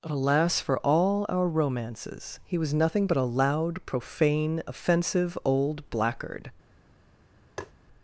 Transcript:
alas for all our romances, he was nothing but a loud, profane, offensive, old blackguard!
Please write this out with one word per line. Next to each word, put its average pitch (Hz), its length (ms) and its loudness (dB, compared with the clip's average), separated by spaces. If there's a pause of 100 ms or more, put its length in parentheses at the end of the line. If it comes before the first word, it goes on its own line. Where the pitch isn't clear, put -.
alas 147 560 2
for - 200 0
all 190 500 2
our 180 180 0
romances, 131 960 -2
he 175 120 -2
was 156 160 0
nothing 160 340 2
but 175 100 2
a 131 60 2
loud, 143 640 0
profane, 151 800 0
offensive, 175 800 0
old 139 460 0
blackguard! - 640 -4 (1500)